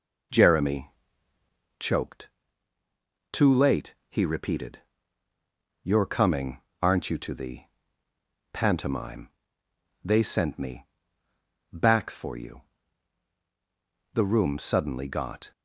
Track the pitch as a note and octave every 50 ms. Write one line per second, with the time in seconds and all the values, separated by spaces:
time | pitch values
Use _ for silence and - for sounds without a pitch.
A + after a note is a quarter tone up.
0 | _ _ _ _ _ _ - A2+ G#2 F2 E2 D#2 D2 C#2+ C#2+ C#2 C#2 - _ _
1 | _ _ _ _ _ _ _ _ _ _ _ _ _ _ _ _ - - G2 D#2
2 | C2 - - _ - _ _ _ _ _ _ _ _ _ _ _ _ _ _ _
3 | _ _ _ _ _ _ - - D3 C#3 C3 B2 C#3 C#3+ G#2+ D2+ - - _ _
4 | _ _ - A#2 F#2+ D2+ D#2+ D2+ - - E2+ C#2 B1 A#1 - - _ _ _ _
5 | _ _ _ _ _ _ _ _ _ _ _ _ _ _ _ _ _ F2+ G2+ A2
6 | G2 - - - A2 F#2 D#2+ C#2 C2+ C2 B1+ - _ _ _ _ - F#2 F#2+ F#2
7 | - - E2 D2 - - C#2 B1+ C2+ B1+ B1+ - - _ _ _ _ _ _ _
8 | _ _ _ _ _ _ _ _ _ _ - - A2+ G#2+ F#2 D#2+ - C#2+ C2+ B1
9 | A#1 A1+ A1+ A#1 A#1+ - _ _ _ _ _ _ _ _ _ _ _ _ _ _
10 | - F2 G#2+ A2+ A2 - - A2 F2 D2+ C2+ - C#2 B1+ B1+ B1+ - _ _ _
11 | _ _ _ _ _ _ _ _ _ _ _ _ _ _ F2+ E2+ G2+ A2+ A2+ A2
12 | - - - - - D2 A#1+ A#1+ A#1 A1+ A1+ A#1+ _ _ _ _ _ _ _ _
13 | _ _ _ _ _ _ _ _ _ _ _ _ _ _ _ _ _ _ _ _
14 | _ _ _ A2+ G#2 F#2+ G#2+ A2+ F#2 D2 C#2+ C#2+ - - - F#2+ D#2 D2 C2 B1+
15 | C#2 C#2 - E2 C2+ A#1 G#1+ - - - _ _